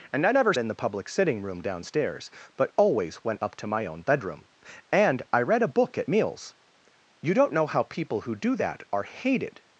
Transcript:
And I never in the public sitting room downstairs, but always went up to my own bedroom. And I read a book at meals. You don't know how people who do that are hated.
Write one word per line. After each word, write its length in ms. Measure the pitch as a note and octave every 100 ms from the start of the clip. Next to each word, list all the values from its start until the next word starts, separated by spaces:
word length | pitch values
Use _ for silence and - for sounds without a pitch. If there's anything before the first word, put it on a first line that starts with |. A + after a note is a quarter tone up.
| -
And 140 | C3
I 60 | F3+
never 220 | C4+ A3+ D3+
in 100 | A2+
the 60 |
public 340 | G#2 A#2 G2+ -
sitting 340 | - F3+ A2
room 200 | G2 F2
downstairs, 680 | F#2+ F2+ F2+ D3+ A2+ C#2 - - - -
but 160 | C3+ -
always 480 | G3+ A#2+ E2+ -
went 180 | A2+ G#2+
up 140 | G#2+ -
to 100 | G#2+
my 200 | G#2+ G2
own 160 | D#2+
bedroom. 460 | E2+ C#3+ F#2+ D2+ _ _ - - _
And 300 | F3 G3+ B2 -
I 100 | A#2+
read 200 | A#2+ A#3
a 60 | G#3+
book 300 | - B3 -
at 120 | -
meals. 460 | G3+ A2 - - _ _ _ _ _ _ _
You 120 | C3+
don't 180 | G3 C#4
know 140 | D#3 D3+
how 160 | C#3
people 400 | - - D3+ A2
who 140 | A#2+ G#2
do 200 | A3+ A#3+
that 280 | F#2+ C#2 -
are 100 | G2+
hated. 600 | G2+ - B3+ B3 - - _